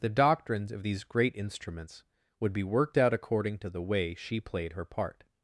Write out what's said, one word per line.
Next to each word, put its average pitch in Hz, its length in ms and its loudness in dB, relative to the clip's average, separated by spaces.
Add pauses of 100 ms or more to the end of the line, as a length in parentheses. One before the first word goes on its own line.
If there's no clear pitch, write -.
The 117 80 -2
doctrines 113 600 2
of 104 120 -8
these 98 220 -2
great 120 320 2
instruments 87 680 -10 (360)
would 104 140 0
be 98 100 0
worked 117 320 2
out 127 160 6
according 107 460 -2
to 98 120 -8
the 87 120 -6
way 90 320 0
she - 260 -4
played 85 320 -6
her 87 140 -8
part. - 380 -6 (200)